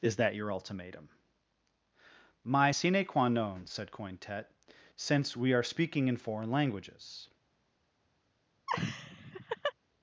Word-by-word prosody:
"Is 115 -1 +2
that - - +3
your 105 0 -4
ultimatum?" 95 -4 -9 1.3
"My 140 +4 +6
sine 175 +8 +4
qua 125 -8 +3
non," 105 -6 -1
said 100 0 -8
Cointet, 95 -4 -10 0.5
"since 145 -3 +1
we 130 +1 +3
are 120 -1 +5
speaking 150 -3 +1
in 120 - 0
foreign 110 -1 -5
languages." 130 -10 -3
120 Hz, 100 wpm, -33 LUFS, 100-140 Hz, 1.3 s, My